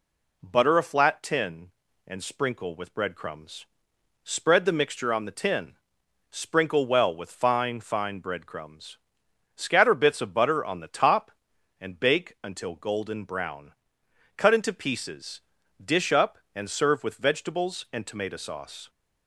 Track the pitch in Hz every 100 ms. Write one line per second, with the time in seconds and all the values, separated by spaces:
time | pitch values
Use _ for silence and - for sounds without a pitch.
0 | _ _ _ _ 92 123 127 170 160 143
1 | 147 - - 147 95 82 90 _ _ _
2 | - 95 - - 135 120 92 82 87 -
3 | 101 85 85 78 78 - - _ _ _
4 | _ _ - - 160 180 185 160 143 -
5 | 123 113 104 - 196 151 87 _ _ _
6 | _ _ _ - - 160 156 151 127 123
7 | 104 82 85 - 123 120 123 120 - 107
8 | 104 98 92 87 80 87 78 78 - -
9 | _ _ _ _ _ - - 175 226 143
10 | 147 - 110 90 123 156 - 90 80 -
11 | 139 208 - _ _ _ _ _ 95 90
12 | 123 160 180 _ 101 90 98 85 107 107
13 | 107 107 95 92 85 71 73 _ _ _
14 | _ _ _ - 202 226 220 185 139 117
15 | - 73 - - _ _ _ _ 95 170
16 | - 147 208 _ _ 101 101 - 147 147
17 | 113 - 135 156 - 170 180 180 - 120
18 | 107 104 95 82 - 76 69 - - _
19 | _ _